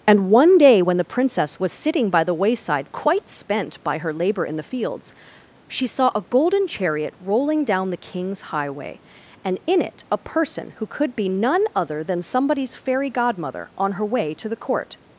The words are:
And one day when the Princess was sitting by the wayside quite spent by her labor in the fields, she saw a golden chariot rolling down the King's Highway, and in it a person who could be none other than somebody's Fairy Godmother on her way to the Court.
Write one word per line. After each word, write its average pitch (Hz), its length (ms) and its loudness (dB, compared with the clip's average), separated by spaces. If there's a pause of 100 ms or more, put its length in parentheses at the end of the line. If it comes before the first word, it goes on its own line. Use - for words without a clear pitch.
And 196 240 6
one 311 260 8
day 262 240 8
when 180 180 4
the 175 80 2
Princess 247 540 -2
was 185 140 -2
sitting 277 360 0
by 170 160 2
the 175 100 0
wayside 180 580 -2
quite - 360 -2
spent - 540 -6
by 147 160 -4
her 160 140 -4
labor 180 320 -2
in 156 120 -6
the 156 60 -6
fields, 190 540 -8 (520)
she - 200 -4
saw 254 280 0
a 208 140 -2
golden 359 380 2
chariot 156 520 -4
rolling 277 460 0
down 190 260 0
the 180 60 -4
King's 185 460 -8
Highway, 143 580 -8 (420)
and 190 240 -2
in 370 140 2
it - 300 -8
a 214 80 0
person - 580 -6
who 220 100 -6
could 285 280 -4
be 196 140 -2
none 247 360 0 (100)
other 156 300 -2
than 175 200 -2
somebody's 269 520 -2
Fairy 269 340 -2
Godmother 180 680 -4
on 196 160 -2
her 196 120 -4
way 202 300 -2
to 220 140 -10
the 220 80 -4
Court. - 420 -4 (200)